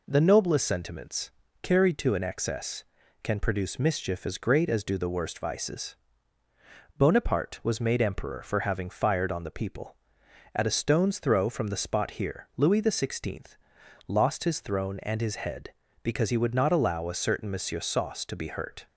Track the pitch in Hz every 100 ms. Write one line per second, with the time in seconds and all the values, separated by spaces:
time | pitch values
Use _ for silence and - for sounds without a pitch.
0 | - 143 165 208 185 151 - 90 85 82
1 | - - - _ _ _ - 180 190 160
2 | 131 95 92 - - 67 - - _ _
3 | _ _ - 104 - 101 92 - 143 -
4 | - 90 - - - 139 170 110 98 95
5 | 87 87 82 - 85 64 - - - -
6 | _ _ _ _ _ _ - - _ -
7 | 139 226 - 85 - - 113 107 117 120
8 | 107 95 69 64 - 101 104 95 90 -
9 | 110 92 92 87 82 - 104 - - _
10 | _ _ _ - - - 110 - - 156
11 | 190 - 139 104 101 - 110 101 - 107
12 | - - 90 - - - 151 208 214 -
13 | 135 - - - - - _ _ - -
14 | - 104 127 - 175 156 - 98 95 98
15 | - 110 113 - 87 65 - _ _ _
16 | 117 - 107 120 117 123 143 170 107 82
17 | 85 87 - 101 104 92 - 82 - -
18 | 85 - - 87 78 - 78 - -